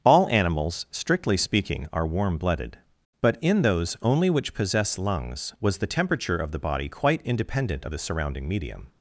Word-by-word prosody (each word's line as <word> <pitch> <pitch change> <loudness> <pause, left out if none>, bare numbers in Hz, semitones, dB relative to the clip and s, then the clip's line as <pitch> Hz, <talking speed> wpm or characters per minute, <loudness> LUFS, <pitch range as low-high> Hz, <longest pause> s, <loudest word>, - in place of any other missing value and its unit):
All 180 +4 +9
animals, 85 -6 +1
strictly - - +1
speaking, 70 - 0
are 80 0 0
warm 90 0 -1
blooded; 90 -1 -3 0.4
but 115 -1 +4
in 190 +5 +3
those 90 - +1
only 150 +11 +4
which 140 -6 -1
possess 105 0 +1
lungs 85 -11 -4
was 100 -2 +1
the - - -2
temperature 165 - 0
of 80 -3 -5
the 80 - -5
body 70 -3 -3
quite 145 +2 +1
independent 120 - -2
of - - -8
the - - -6
surrounding 75 -4 -4
medium. 100 +4 -6
95 Hz, 175 wpm, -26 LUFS, 80-125 Hz, 0.4 s, All